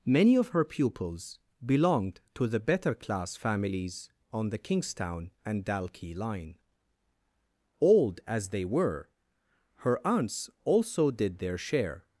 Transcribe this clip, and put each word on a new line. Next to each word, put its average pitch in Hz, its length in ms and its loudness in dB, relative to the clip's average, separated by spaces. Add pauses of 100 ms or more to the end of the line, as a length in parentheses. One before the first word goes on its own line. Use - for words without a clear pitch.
Many 185 300 6
of 247 140 2
her 165 160 2
pupils 87 720 -4 (260)
belonged 131 580 2 (120)
to 123 140 -2
the 113 120 0
better 151 360 0
class 92 400 -6
families 98 720 -4 (240)
on 110 160 -2
the 107 80 -4
Kingstown 90 720 -4 (140)
and 107 180 -2
Dalkey 92 520 -6
line. 92 400 -8 (1200)
Old 156 460 6
as 104 240 -4
they 98 160 -2
were, 98 440 -2 (680)
her - 300 -2
aunts 180 440 -2 (140)
also 165 480 2
did 101 260 -2
their 90 200 -4
share. 98 480 -4 (140)